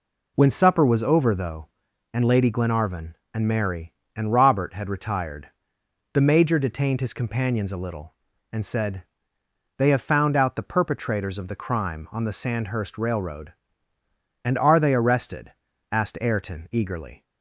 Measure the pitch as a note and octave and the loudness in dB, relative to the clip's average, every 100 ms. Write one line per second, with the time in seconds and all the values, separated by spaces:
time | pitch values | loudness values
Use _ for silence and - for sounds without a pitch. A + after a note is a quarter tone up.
0 | _ _ _ - C#3 - F#3 F3 C#3 A2+ | _ _ _ 4 4 6 4 6 4 4
1 | A2+ D#3+ B2+ F#2+ F2 D#2+ D2+ _ _ _ | 2 2 2 0 -4 -8 -14 _ _ _
2 | _ A#2+ A#2+ B2+ B2 A2+ A#2 A2+ G#2+ F2 | _ 0 4 4 4 2 0 0 -2 -4
3 | E2 - _ A2 A2 A2 G2+ E2+ E2 _ | -10 -16 _ -4 0 0 -2 -4 -10 _
4 | _ - G#2+ A#2+ C3+ A2 F2 G2 G2 F#2+ | _ -6 0 4 4 4 -4 -6 -6 -6
5 | - G2 E2+ D2+ - _ _ _ _ _ | -4 -6 -6 -10 -16 _ _ _ _ _
6 | _ C#3+ C#3 D#3 D#3+ D#3+ C3 - C#3 B2+ | _ 2 4 4 4 2 0 -2 -2 -2
7 | B2+ - A2+ A#2+ C3 A#2 G2 F#2+ F2+ E2 | -4 -4 -4 -2 -2 -2 -4 -6 -8 -8
8 | D#2 _ _ _ _ A2 G#2 A#2 G#2 F#2+ | -14 _ _ _ _ -6 -4 -4 -4 -6
9 | - _ _ _ _ _ _ - C#3 C#3 | -14 _ _ _ _ _ _ 0 2 2
10 | - D3 D3 C#3+ C3 - - F3+ F3 C#3 | 0 0 2 2 0 -2 -2 -2 0 -4
11 | - G#2+ G2 F#2 F#2 G2+ - A#2 F#2+ D#2+ | -2 -2 -2 -6 -8 -10 -4 -2 -2 -6
12 | D#2+ A2 A2+ - B2+ A#2 G#2 A2+ G2+ - | -8 -4 -4 -4 -4 -4 -4 -4 -6 -4
13 | A2+ A2+ F2+ D2+ D2+ _ _ _ _ _ | -2 -2 -4 -8 -14 _ _ _ _ _
14 | _ _ _ _ B2 C3 C#3+ D#3+ D3 B2+ | _ _ _ _ -2 2 4 4 4 2
15 | A#2 B2 - D2+ A1 _ _ _ _ A2 | 2 2 -2 -10 -14 _ _ _ _ -2
16 | G#2 - A#2+ G#2+ - D#2+ E2 A#2 F#2+ F2 | -2 -2 -2 -2 -4 -12 -4 -4 -2 -6
17 | C2+ A#1+ _ _ | -10 -18 _ _